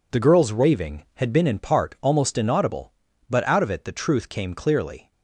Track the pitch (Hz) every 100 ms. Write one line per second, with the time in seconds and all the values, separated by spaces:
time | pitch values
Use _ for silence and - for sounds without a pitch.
0 | _ 123 120 175 127 107 147 120 78 73
1 | _ - 127 135 175 104 - 147 78 -
2 | 131 151 131 - 110 156 156 69 - _
3 | _ _ _ 123 123 180 131 87 - -
4 | - 135 - - 92 87 156 147 76 69
5 | _ _